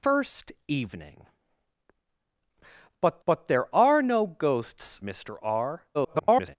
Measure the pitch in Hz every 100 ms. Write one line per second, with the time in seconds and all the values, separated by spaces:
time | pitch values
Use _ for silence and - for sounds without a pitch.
0 | 277 285 254 - - - - 143 107 85
1 | 76 - - _ _ _ _ _ _ _
2 | _ _ _ _ _ _ - - _ _
3 | 175 - - 160 - 127 - 185 254 302
4 | 262 233 214 160 151 123 113 - - -
5 | 101 95 - 107 107 110 127 165 _ 147
6 | 131 - - 247 185